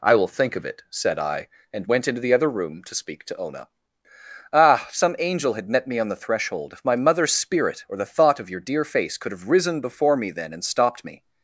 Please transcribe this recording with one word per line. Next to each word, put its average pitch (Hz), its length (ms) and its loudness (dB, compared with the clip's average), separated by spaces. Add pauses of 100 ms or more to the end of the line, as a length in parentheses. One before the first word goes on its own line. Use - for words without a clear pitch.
'I 117 120 6
will 101 120 4
think - 280 -2
of 85 100 -6
it,' - 240 -10
said 80 300 -2
I, 73 280 -4 (240)
and 98 160 -8
went 123 220 0
into 120 140 -4
the 123 120 2
other 147 160 2
room 87 360 -6
to - 100 -14
speak - 300 -10
to - 100 -10
Ona. 71 320 -10 (840)
"Ah, 151 340 6
if - 80 -16
some 175 240 2
angel 160 360 0
had 104 140 -8
met 127 180 0
me 120 120 -2
on 110 80 0
the 98 80 -4
threshold! 98 560 -4
If - 140 -18
my 123 100 2
mother's 156 400 2
spirit 127 540 -2
or 98 80 -8
the 98 80 -2
thought 147 340 4
of 92 100 -10
your 90 120 -8
dear 147 240 -2
face 92 320 -2
could - 160 -6
have 92 160 -12
risen 165 320 2
before 143 340 2
me 104 160 -4
then 80 220 -8
and 85 100 -10
stopped - 400 0
me! - 220 -16 (180)